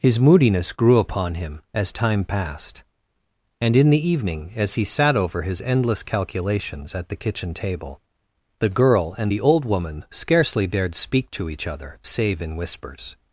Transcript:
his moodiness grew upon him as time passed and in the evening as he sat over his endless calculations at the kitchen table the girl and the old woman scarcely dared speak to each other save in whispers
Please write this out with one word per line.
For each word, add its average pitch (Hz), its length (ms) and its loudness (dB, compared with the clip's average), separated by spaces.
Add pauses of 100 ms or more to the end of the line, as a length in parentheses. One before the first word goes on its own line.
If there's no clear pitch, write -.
his 117 180 4
moodiness 127 540 6
grew 120 240 6
upon 90 380 -2
him 78 260 -10 (140)
as 104 180 -2
time 107 320 0
passed - 580 -6 (760)
and 117 140 2
in 143 160 6
the 151 180 2
evening 90 460 -4
as 107 180 0
he 113 100 0
sat 147 320 2
over 87 280 -2
his 90 180 -4
endless 123 400 0
calculations 92 960 -4
at 90 140 -8
the - 60 -6
kitchen - 380 -6
table 80 480 -6 (560)
the 107 120 0
girl 95 500 2
and 107 120 0
the 101 120 0
old 147 240 4
woman 87 440 -2
scarcely 147 600 0
dared 92 260 -2
speak - 380 -2
to 82 180 -6
each 76 160 -8
other 76 340 -10
save 101 400 -2
in 80 140 -6
whispers - 600 -8 (160)